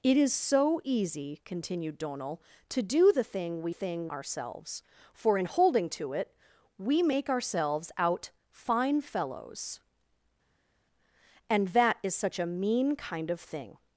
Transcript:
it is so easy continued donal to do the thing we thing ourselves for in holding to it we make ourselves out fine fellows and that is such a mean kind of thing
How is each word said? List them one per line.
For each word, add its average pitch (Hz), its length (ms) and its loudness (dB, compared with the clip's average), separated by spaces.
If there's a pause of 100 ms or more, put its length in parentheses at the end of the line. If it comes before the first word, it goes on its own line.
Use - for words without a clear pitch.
it 262 140 6
is 277 160 4
so 294 500 2
easy 160 600 -2
continued 170 540 -6
donal 143 420 -6 (280)
to 262 120 -2
do 302 300 6
the 269 120 0
thing 170 400 -6
we 170 140 -4
thing 170 420 -6
ourselves - 720 -10 (320)
for 208 240 2
in 180 80 0
holding 247 420 4
to 139 240 -6
it - 240 -6 (400)
we 277 260 2
make 277 280 0
ourselves 165 680 -2
out 175 340 0 (200)
fine 262 500 0
fellows - 800 -6 (1700)
and 202 200 2
that 233 340 4
is 185 120 -2
such - 240 -4
a 175 60 0
mean 220 500 0
kind 165 360 -6
of 175 100 -4
thing 120 380 -10 (180)